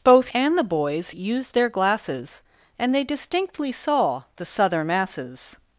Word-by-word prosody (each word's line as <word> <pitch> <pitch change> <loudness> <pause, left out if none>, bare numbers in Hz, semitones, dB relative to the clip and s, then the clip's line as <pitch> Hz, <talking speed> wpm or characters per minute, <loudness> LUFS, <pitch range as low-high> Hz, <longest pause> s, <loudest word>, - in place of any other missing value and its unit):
Both 255 0 +8
and 285 +8 +2
the 340 - +4
boys 160 -2 -2
used 230 +10 -4
their 240 -1 +4
glasses 190 - -1 0.3
and 250 +2 +1
they 275 0 +2
distinctly 295 0 -3
saw 265 - 0
the 175 - -9
Southern 170 -5 +1
masses. 165 -9 -3
215 Hz, 145 wpm, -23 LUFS, 165-260 Hz, 0.3 s, Both